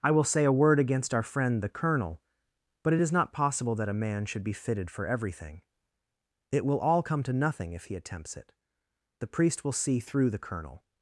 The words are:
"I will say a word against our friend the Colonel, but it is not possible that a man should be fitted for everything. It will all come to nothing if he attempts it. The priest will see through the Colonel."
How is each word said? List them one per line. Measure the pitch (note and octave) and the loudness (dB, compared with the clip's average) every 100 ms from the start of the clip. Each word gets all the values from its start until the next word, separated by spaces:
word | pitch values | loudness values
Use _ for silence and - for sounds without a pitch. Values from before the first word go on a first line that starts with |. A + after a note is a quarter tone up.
"I | D3 | 4
will | D#3 | 4
say | C#3 D#3 | 4 4
a | C#3+ | 4
word | C3+ D3+ D3 | 6 6 6
against | C3 C3 B2+ | 4 0 0
our | A#2+ | -2
friend | A2 C#3+ B2+ A#2 | -2 -2 0 0
the | G2+ | -2
Colonel, | - E3 D3+ F2+ E2 _ _ _ _ _ _ | -2 0 0 -2 -8 _ _ _ _ _ _
but | D#3+ | 2
it | E3 | 2
is | E3 | 4
not | F3 - | 2 0
possible | - C#3+ - A#2+ | 0 -2 0 -2
that | A2 G#2 | 0 0
a | |
man | G#2 G#2+ G#2 | 0 -2 -2
should | G#2 A2 | -4 -4
be | G#2 | -4
fitted | G2 - G#2+ F2 | -4 -4 -4 -4
for | - | -6
everything. | F#2+ A#2+ G#2+ - D#2 D#2 _ _ _ _ _ _ _ _ _ | -4 -2 -4 -8 -14 -16 _ _ _ _ _ _ _ _ _
It | C3+ | -2
will | B2+ C#3+ | 0 0
all | C#3+ E3+ | 2 2
come | - D3+ | 2 -2
to | C3 | 0
nothing | C3 D3+ - E2+ | 0 -2 -2 -8
if | E2+ - | -10 -10
he | F#2 | -12
attempts | - F2 D2+ - | -10 -12 -12 -16
it. | - _ _ _ _ _ _ _ | -18 _ _ _ _ _ _ _
The | A2 | -8
priest | - E3 - | 0 0 2
will | C#3+ | -4
see | B2+ - B2+ | -2 0 -2
through | - C#3 C3 | 0 2 2
the | G2+ | 0
Colonel." | - F2 D2+ B1+ _ _ | -6 -10 -10 -16 _ _